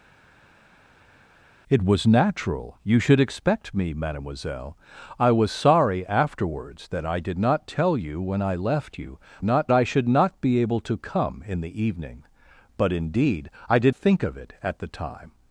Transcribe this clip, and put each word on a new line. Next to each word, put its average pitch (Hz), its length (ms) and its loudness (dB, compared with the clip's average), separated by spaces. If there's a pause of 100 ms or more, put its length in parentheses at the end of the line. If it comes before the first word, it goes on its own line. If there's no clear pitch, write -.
(1700)
"It 120 160 2
was 98 220 4
natural 110 760 2
you 113 160 4
should 135 200 6
expect - 540 -2
me, 90 180 -2
mademoiselle. 71 880 -8 (400)
I 123 140 4
was 113 180 4
sorry 123 560 2
afterwards 85 840 -4
that 85 140 -6
I 85 140 -2
did 87 220 -4
not 127 260 0
tell 165 320 -2
you 78 240 -6
when 95 180 -2
I 98 140 -2
left 107 460 -4
you 65 180 -14 (280)
not 127 260 0
I 127 120 6
should 120 240 0
not 143 340 2
be 123 180 2
able 117 200 0
to 110 180 -4
come 78 480 -4
in 92 160 -4
the 90 220 -6
evening, 80 400 -6 (560)
but 98 120 2
indeed 85 600 -2 (180)
I 117 80 4
did 127 180 4
think 190 340 2
of 73 120 -4
it 65 260 -16
at - 180 -6
the 87 100 -10
time." - 420 -12 (200)